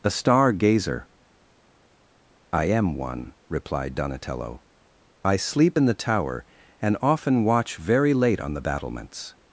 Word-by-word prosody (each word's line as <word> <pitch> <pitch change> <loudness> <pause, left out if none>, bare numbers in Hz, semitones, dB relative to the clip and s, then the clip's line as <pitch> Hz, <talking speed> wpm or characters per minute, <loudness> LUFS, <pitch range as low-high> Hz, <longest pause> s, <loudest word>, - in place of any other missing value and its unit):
"A 105 - +2
star 130 +4 +4
gazer? 105 - +1 1.4
I - - +1
am 100 -5 +1
one," 65 -1 -8 0.2
replied 65 -1 -5
Donatello. 70 -2 -7 0.6
"I 95 0 +3
sleep 155 - +3
in 145 - +5
the 120 -3 +3
tower, 95 - -2 0.4
and 105 -1 +1
often 135 -4 +2
watch 115 +1 +1
very 130 - +3
late 125 -6 +2
on 70 +2 -6
the 70 - -6
battlements. - - -7
105 Hz, 130 wpm, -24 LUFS, -, 1.4 s, in